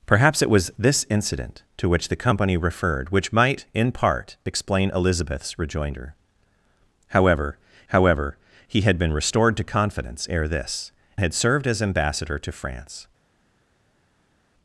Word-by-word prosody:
Perhaps 145 +9 +5
it - - +3
was 100 -5 +4
this 135 +3 +3
incident 105 - -3
to - - -1
which 85 0 +1
the - - -1
company 95 -3 +1
referred, 85 -4 -2
which 100 -1 +1
might 120 +5 +3
in 115 +3 +1
part - - -1
explain 95 0 -1
Elizabeth's 90 -1 -2
rejoinder. 70 -1 -6 0.9
However 85 -6 +3 0.3
however, 85 -6 +3 0.3
he - - +1
had 95 -5 +3
been 85 -2 0
restored 110 +9 +2
to - - -3
confidence 100 - -3
ere 80 -3 -1
this, 85 -1 -5 0.3
had - - 0
served 135 +3 +2
as 115 -2 0
ambassador 80 -8 -1
to - - -9
France. 70 +4 -12
95 Hz, 135 wpm, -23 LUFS, 75-110 Hz, 0.9 s, Perhaps